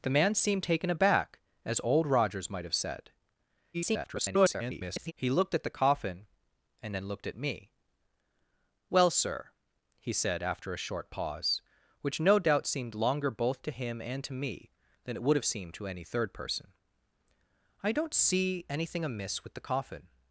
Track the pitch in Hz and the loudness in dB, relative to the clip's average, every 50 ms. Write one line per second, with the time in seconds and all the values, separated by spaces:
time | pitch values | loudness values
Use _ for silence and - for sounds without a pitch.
0 | - 131 135 143 165 208 214 - - 208 202 190 - - 170 165 - 175 175 160 | 0 4 4 4 4 4 2 0 0 0 0 0 2 0 0 0 2 -2 2 4
1 | 190 202 175 101 80 - - _ _ _ _ _ _ - 117 - - 113 131 160 | 4 6 6 4 2 -2 -12 _ _ _ _ _ _ -4 -4 -2 2 4 4 4
2 | 160 147 135 123 113 101 95 98 90 - 98 92 85 85 - - - 85 69 - | 4 6 4 4 4 4 0 -4 -6 -4 -6 -6 -4 -4 -4 -2 -2 -4 -6 -8
3 | _ - _ _ _ _ _ _ _ _ _ _ _ _ - 170 160 - 220 - | _ -20 _ _ _ _ _ _ _ _ _ _ _ _ -6 -6 -2 -2 -2 -2
4 | - - - - - 95 95 196 - 90 - 92 110 123 - - 90 90 - - | -2 -6 -6 -4 -4 0 4 6 6 6 4 0 -4 -4 -4 -4 -6 -4 -4 -4
5 | - 165 - - - 123 131 165 190 - - 156 - - - - 135 139 143 - | -4 -4 -6 -2 0 4 4 4 4 4 2 0 0 -2 0 4 6 6 6 6
6 | - 98 90 90 104 _ _ _ _ _ _ _ _ _ _ _ - 107 101 95 | 2 -6 -6 -6 -12 _ _ _ _ _ _ _ _ _ _ _ -8 -4 -4 -4
7 | 95 98 101 - - 98 - 104 139 147 101 - 101 _ _ _ _ _ _ _ | -2 -4 -6 -4 -4 -8 -6 -4 -4 -4 -4 -6 -12 _ _ _ _ _ _ _
8 | _ _ _ _ _ _ _ _ _ _ _ _ _ _ _ _ _ _ 185 180 | _ _ _ _ _ _ _ _ _ _ _ _ _ _ _ _ _ _ 4 6
9 | 180 175 - - - 95 78 - - - _ _ _ _ _ _ _ _ _ _ | 6 6 4 2 0 0 -4 -6 -10 -14 _ _ _ _ _ _ _ _ _ _
10 | _ 123 107 - - 101 87 85 87 90 90 - - 95 90 85 - - 98 87 | _ -4 -2 0 0 -2 -2 0 -2 -4 -4 -4 -6 -8 -6 -6 -6 -6 -6 -6
11 | - _ - 101 87 78 73 78 - - - - _ _ _ _ _ _ _ _ | -8 _ -8 -6 -6 -6 -6 -6 -4 -4 -4 -4 _ _ _ _ _ _ _ _
12 | - 143 - - 156 185 208 208 170 160 147 143 - - - 143 123 120 107 107 | -6 -6 -4 2 4 4 4 6 4 4 2 2 0 -2 -6 -4 -6 -6 -4 0
13 | 113 123 139 147 143 139 113 - 120 123 135 - - 151 - - 127 120 117 117 | 0 2 2 2 -2 -4 -2 0 0 0 0 -2 -6 -10 -6 -4 -6 -6 -6 -6
14 | - 113 127 139 135 - 135 127 139 131 92 - - _ _ _ _ _ _ _ | -6 -8 -8 -8 -8 -8 -6 -6 -4 -6 -6 -8 -12 _ _ _ _ _ _ _
15 | _ - 117 95 120 139 151 143 - - - 107 92 82 - - 104 95 92 90 | _ -8 -6 -2 2 2 2 2 2 -2 -4 -4 -8 -10 -10 -8 -8 -8 -8 -8
16 | 85 - - 120 113 98 - - 71 65 - - - - _ _ _ _ _ _ | -10 -4 -2 -2 -2 -2 -4 -12 -8 -8 -8 -10 -10 -16 _ _ _ _ _ _
17 | _ _ _ _ _ _ _ _ _ _ _ _ _ _ _ _ - 208 226 294 | _ _ _ _ _ _ _ _ _ _ _ _ _ _ _ _ -4 -2 0 0
18 | 330 302 - - - - 185 185 185 185 185 180 - - 143 151 165 160 - 170 | -2 -2 0 0 0 2 2 2 2 0 -2 -4 -6 -6 -4 -4 -4 -4 -4 -4
19 | 165 147 120 104 98 92 - - - 90 _ - - - 127 135 131 - - 71 | -4 -4 -4 -4 -6 -6 -6 -8 -8 -10 _ -14 -4 -2 -2 -2 -2 -6 -12 -14
20 | 78 - _ _ _ _ | -14 -20 _ _ _ _